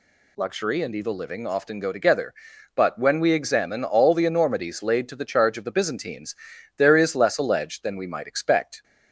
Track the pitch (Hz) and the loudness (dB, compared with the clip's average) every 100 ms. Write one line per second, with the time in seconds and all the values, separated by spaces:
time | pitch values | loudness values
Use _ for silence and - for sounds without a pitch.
0 | _ _ _ - 95 - 107 151 143 107 | _ _ _ -8 -8 -6 -4 -4 -4 -6
1 | 107 95 78 95 117 95 - 107 95 95 | -6 -6 -8 -8 -6 -6 -6 -6 -6 -2
2 | 175 127 65 - - - _ - 101 - | 0 0 -2 -16 -20 -20 _ 0 0 2
3 | 131 156 165 160 131 123 85 110 127 107 | 0 2 2 0 0 -2 -2 -6 0 4
4 | 139 170 165 165 156 107 85 - 107 117 | 6 4 2 2 0 0 -6 -6 0 0
5 | 123 131 143 131 113 113 110 113 180 117 | -2 -10 -2 2 2 0 -4 -4 -4 -6
6 | - 69 78 - - - _ - 143 156 | -10 -12 -16 -18 -20 -20 _ 2 6 6
7 | 160 135 113 - 131 90 76 - 107 98 | 4 4 2 2 0 0 -2 -8 -8 -6
8 | 92 78 71 - - 127 - - _ _ | -8 -8 -8 -6 0 0 0 -20 _ _
9 | _ | _